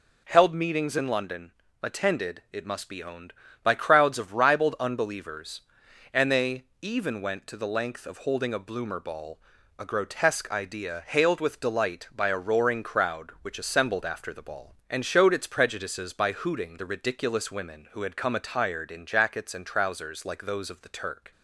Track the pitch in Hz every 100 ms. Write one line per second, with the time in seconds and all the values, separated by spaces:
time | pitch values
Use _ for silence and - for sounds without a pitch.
0 | _ _ - 170 180 165 170 156 151 143
1 | 135 110 95 87 85 _ _ _ - -
2 | 196 151 90 85 _ 104 98 98 - 92
3 | 85 87 87 - - - 113 117 - 151
4 | 147 127 95 107 131 151 156 127 127 123
5 | 107 101 85 78 80 - _ _ _ -
6 | - 127 135 131 127 127 _ _ 190 240
7 | 175 110 98 98 - 107 107 110 120 120
8 | - - - 135 123 107 95 113 117 90
9 | 85 80 78 80 _ _ _ - 104 107
10 | 98 - 160 - - 107 98 107 92 85
11 | - 147 165 170 156 - 123 113 104 87
12 | - - 101 95 92 110 120 117 107 107
13 | 90 80 80 - 101 - - 139 131 95
14 | 82 78 - 78 76 71 - - _ 131
15 | 120 175 185 175 - - 123 110 95 -
16 | 92 - 101 98 180 143 82 85 92 98
17 | 123 127 131 113 - 101 87 76 78 110
18 | 98 - 127 113 - 123 107 82 80 85
19 | 85 110 110 113 - 92 - 104 95 85
20 | 80 78 92 87 98 101 95 87 - -
21 | 90 - - _